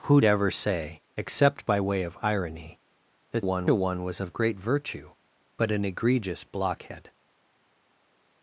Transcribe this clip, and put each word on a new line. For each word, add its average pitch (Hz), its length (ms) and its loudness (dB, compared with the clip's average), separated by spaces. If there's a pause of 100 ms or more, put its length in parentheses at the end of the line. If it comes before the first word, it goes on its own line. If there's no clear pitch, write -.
Who 147 180 6
ever 101 280 4
say, 85 520 -4 (140)
except 143 480 0
by 101 160 2
way 98 220 0
of 85 200 -6
irony, 82 560 -4 (540)
that 110 140 0
one 92 300 0
a 147 60 4
one 92 300 0
was 90 160 -6
a 98 60 -2
of 92 120 -4
great 113 280 -2
virtue, 113 520 -6 (440)
but 110 160 0
an 101 120 0
egregious 101 600 -2
blockhead? 92 680 -6 (1300)